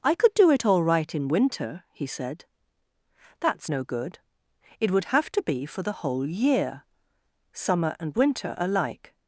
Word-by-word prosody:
"I 315 - +4
could 460 +2 +5
do 400 -6 +8
it 270 -6 +3
all 190 -5 +5
right 165 -1 +1
in 145 -3 -2
winter," 185 - 0
he 145 - -7
said. 135 +2 -7 0.9
"That's 325 - -1
no 140 -4 -2
good. 125 +6 -6 0.6
It 220 -3 +1
would 195 -1 +2
have 280 +4 +2
to 410 0 +1
be 135 - -3
for 185 +5 -7
the 210 0 -5
whole 130 -3 -2
year, 240 - 0 0.7
summer 170 -4 -1
and 160 -3 -7
winter 255 -7 +1
alike." 190 +3 -2
180 Hz, 170 wpm, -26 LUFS, -, 0.9 s, do